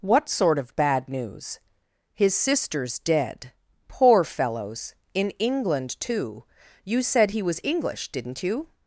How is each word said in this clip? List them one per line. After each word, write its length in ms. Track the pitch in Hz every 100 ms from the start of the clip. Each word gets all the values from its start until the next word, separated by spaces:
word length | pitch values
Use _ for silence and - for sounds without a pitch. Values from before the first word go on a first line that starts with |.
"What 280 | 190 254 -
sort 280 | - 180 147
of 180 | 127
bad 360 | - 147 135 131
news?" 500 | 131 113 - - - _ _ _ _ _
"His 200 | - 196
sister's 680 | 196 - 269 - 151 123 -
dead." 520 | - 156 123 - - _ _ _ -
"Poor 360 | - 254 214
fellows! 720 | 160 - 127 113 104 113 - _ _
In 180 | 190 202
England 680 | - 226 269 208 143 127 -
too! 460 | - 226 120 107 _ _ - _
You 180 | - 240
said 280 | 247 254 208
he 120 | 214
was 180 | 185 165
English, 480 | 262 330 170 - -
didn't 320 | 139 123 127
you?" 240 | 180 233 320 _